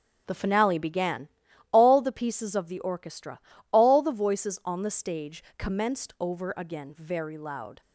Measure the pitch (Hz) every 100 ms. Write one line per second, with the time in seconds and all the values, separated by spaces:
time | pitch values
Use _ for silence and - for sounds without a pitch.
0 | _ _ - 185 202 202 208 165 160 175
1 | 185 123 147 _ _ _ _ 226 247 269
2 | 254 - 240 - 220 196 170 185 185 175
3 | 165 - 147 127 _ - _ 220 240 277
4 | 302 220 208 202 208 185 - 175 208 -
5 | - 160 151 160 _ - 196 190 226 269
6 | - - 175 175 185 - 170 160 139 151
7 | 156 175 156 156 151 139 107 123 _